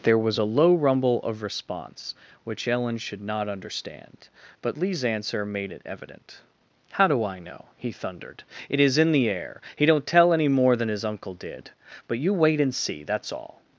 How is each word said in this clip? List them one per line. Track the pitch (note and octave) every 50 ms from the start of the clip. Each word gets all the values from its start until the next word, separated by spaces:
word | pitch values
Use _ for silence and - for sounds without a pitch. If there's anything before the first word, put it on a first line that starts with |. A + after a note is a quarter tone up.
| -
There | A#2 A2+
was | A2+ A2 A2+ G#2+ A2+
a | G#2+
low | G#2+ A2 C3+ D#3+ F3 F3+
rumble | E3 D3 C#3 C3+ C3 C3 B2+ A#2+ A2+ -
of | A#2 A2 G#2+ A2
response, | G2+ - - - - F#2 E2+ C#2+ - - - - - - _ - - - _ _
which | A#2 A2 - -
Ellen | B2 A#2+ B2 B2 A#2+ A#2
should | A2+ - - - G2
not | G#2 G#2 G#2+ G#2+ G#2
understand, | G#2 G2+ F#2+ F#2+ G2 - - - - D2+ - - - - _ - _ _ - - - - _
but | - - - D3
Lee's | F3 G3+ F#3 D3+ B2+
answer | A#2 A2 G#2+ G#2 - - G#2+ G#2
made | G#2 G2+ G2+ G2 F#2+ F2
it | D2 _
evident. | - F#2+ G2 - - - - _ - - - _ _ _ _ _ _ _ _ _ _
"How | - - G3
do | F3 D3 A#2+ A2
I | G2 F#2 F#2
know?" | E2+ E2 C2+ - - _ _
he | _ - A#2+
thundered. | G#2 - - F#2+ F2+ E2 - B1+ C#2+ - - _ - - - -
"It | - C#3
is | C#3+ C3+ B2+
in | D3 D#3+ E3
the | D#3 C#3+ B2
air. | A2 G2 F2+ D#2 A#1+ - - - - -
He | - D3
don't | D#3 D#3+ D3 C3
tell | - - F3 E3+ F3
any | E3+ D#3+ D#3
more | C#3+ C#3 C3+ B2+ B2+ B2
than | A2+ A#2
his | A2 G#2+ G2+ G#2+
uncle | G#2+ G#2+ G2+ - G2+ F#2
did; | F2 - E2+ D2 C2 - - _ _ _ - - - _
but | - A#2+
you | A#2+ C#3+ F#3
wait | G#3 F3+ D#3+ D#3 D#3 D3
and | C#3+ C3+ B2+
see, | - - - F2+ D2+ D2+
that's | - G#2 G#2 - -
all." | - B1+ G1+ G1+ G1+ _ _ _ _